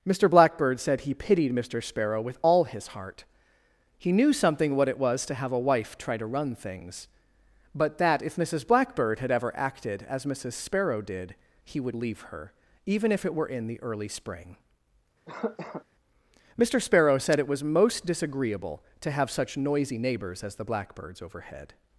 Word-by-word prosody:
Mister 195 +1 +4
Blackbird 160 -7 +7
said 135 -3 0
he 140 0 -4
pitied 165 -7 +2
Mister 120 -1 -3
Sparrow 110 -1 -3
with 125 +3 -8
all 170 +2 +7
his 105 -10 -11
heart. - - -14 0.7
He 180 - -1
knew 270 +9 +6
something 155 - +2
what 140 -1 +4
it 130 - -3
was 125 -1 0
to 145 - -5
have 130 -1 -5
a 125 - 0
wife 125 -4 0
try 115 -3 -4
to 110 - -7
run 135 +2 -3
things, 90 -4 -12 0.7
but 150 -1 -1
that 165 -5 +3
if 160 - -7
Missus 160 -2 -2
Blackbird 245 - +2
had 130 0 -4
ever 120 -1 0
acted 135 -7 -5
as 135 +1 -6
Missus 130 -3 -6
Sparrow 195 - -1
did, 95 -2 -10 0.3
he 150 - -7
would 125 -3 -5
leave 115 -2 -6
her, - - -14 0.3
even 215 +3 +1
if 200 -2 0
it 160 - -2
were 155 0 -2
in 120 -4 -6
the 115 - -9
early 105 -4 -7
spring. 95 -5 -11 2.0
Mister 240 +2 +3
Sparrow 150 -8 +6
said 150 +2 +2
it 145 - 0
was 140 0 -2
most 175 +9 +3
disagreeable 140 - -4 0.2
to 155 - -5
have 140 -1 0
such 130 -4 -3
noisy 140 -3 -1
neighbors 115 -5 -4
as 100 0 -9
the - - -9
Blackbirds - - -8
overhead. - - -15
135 Hz, 175 wpm, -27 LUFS, 115-160 Hz, 2.0 s, Blackbird